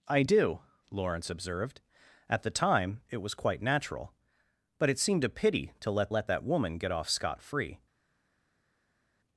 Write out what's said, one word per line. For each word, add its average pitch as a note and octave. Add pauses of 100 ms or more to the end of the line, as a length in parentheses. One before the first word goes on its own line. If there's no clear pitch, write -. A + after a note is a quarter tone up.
"I C#3+
do," C3+ (300)
Lawrence F2+
observed. F2+ (480)
"At A2
the -
time A2
it -
was G2+
quite -
natural. B2 (640)
But D3
it C3+
seemed F3+
a A2+
pity D#3
to A2
let G2+
let G#2+
that F2+
woman G#2
get F2+
off D#2+
scot -
free." G#2 (1600)